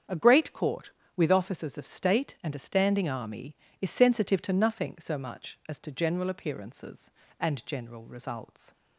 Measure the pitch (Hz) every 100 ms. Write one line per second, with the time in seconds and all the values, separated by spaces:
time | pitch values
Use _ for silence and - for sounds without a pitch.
0 | - 170 233 285 - - 160 - - _
1 | _ - 160 190 175 180 156 156 - -
2 | 180 220 285 - 156 131 - 190 196 202
3 | 175 131 110 104 131 - _ _ 180 -
4 | 247 240 190 190 - 185 220 - 147 -
5 | - 143 131 101 - - - 151 - 131
6 | 165 175 185 185 156 123 101 - - -
7 | - _ _ _ 165 143 - 135 117 117
8 | 117 123 135 117 - - - _ _